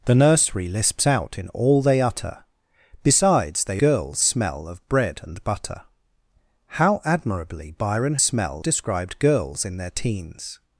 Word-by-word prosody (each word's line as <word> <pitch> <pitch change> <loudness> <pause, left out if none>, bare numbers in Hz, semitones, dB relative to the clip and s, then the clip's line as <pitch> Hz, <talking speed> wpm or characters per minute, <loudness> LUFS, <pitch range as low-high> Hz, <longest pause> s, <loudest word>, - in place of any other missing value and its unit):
"'The 125 - +4
nursery 145 - +4
lisps 105 +4 +1
out 140 -3 0
in 95 -3 -10
all 140 +4 +2
they 135 -1 +3
utter; 120 -5 -4 0.6
Besides, 145 - +4
they 95 -1 -6
girls 145 +2 +1
smell 75 +3 0
of 85 +1 -16
bread 135 -3 -1
and - - -15
butter.' - - -7 0.9
"How 205 +1 +2
admirably 90 - -4
Byron 110 - -3
smell 120 -5 0
described 90 - -3
girls 145 -6 0
in 95 -1 -9
their 90 -1 -9
teens!" 95 -4 -8
115 Hz, 140 wpm, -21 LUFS, 90-145 Hz, 0.9 s, The